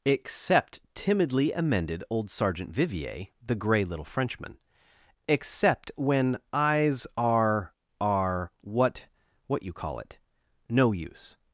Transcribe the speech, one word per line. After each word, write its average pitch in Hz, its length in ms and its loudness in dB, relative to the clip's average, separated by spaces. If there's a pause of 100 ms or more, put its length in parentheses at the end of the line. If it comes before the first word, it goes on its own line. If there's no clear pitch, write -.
"Except," - 760 0 (140)
timidly 156 560 2
amended 92 580 0
old 110 220 -2
Sergeant 92 400 -2
Vivier, 90 560 -4 (180)
the 120 100 0
gray 107 280 2
little 82 220 -4
Frenchman, - 520 -6 (720)
"except - 680 0
when 135 440 2 (140)
eyes 151 520 0 (120)
are 113 560 2 (260)
are 95 500 0 (120)
what 117 460 -2 (380)
what - 160 -2
you 90 120 -10
call 67 260 -8
it, - 180 -18 (520)
no 120 220 4
use." - 440 -8 (180)